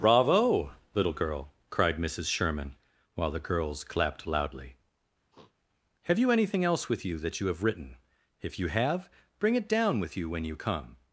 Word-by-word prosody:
"Bravo! 125 - +6 0.2
little - - +2
girl," 75 -2 -4 0.2
cried 85 -2 +2
Missus 80 -1 -3
Sherman, 70 -3 -1 0.4
while 80 -2 -1
the 80 +2 -4
girls 80 -4 -2
clapped - - -2
loudly. 70 -5 -3 1.2
"Have 175 +6 +2
you 250 0 +5
anything 205 -5 +3
else 170 -2 +1
with 120 - -2
you 85 -4 -3
that 80 +1 -4
you 95 - -1
have 90 +3 -3
written? 75 - -2 0.4
If - - -7
you - - 0
have, 150 - 0 0.3
bring 215 +4 +4
it 230 -3 -1
down 220 - +3
with 85 -4 -4
you 85 -4 -4
when 85 -1 -4
you 80 -1 -5
come." - - -5
85 Hz, 175 wpm, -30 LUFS, -, 1.2 s, Bravo